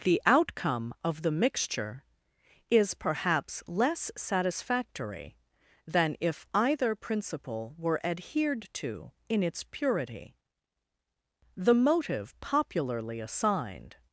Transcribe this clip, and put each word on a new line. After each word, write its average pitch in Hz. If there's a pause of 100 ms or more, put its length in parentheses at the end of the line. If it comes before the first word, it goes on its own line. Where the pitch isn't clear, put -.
The 175
outcome 143
of 160
the 160
mixture 139 (680)
is 214
perhaps 160
less 233
satisfactory 180 (480)
than 160
if -
either 240
principle 131
were 165
adhered 233
to 113 (180)
in 214
its 170
purity. 147 (1200)
The 202
motive 240
popularly 123
assigned 110 (160)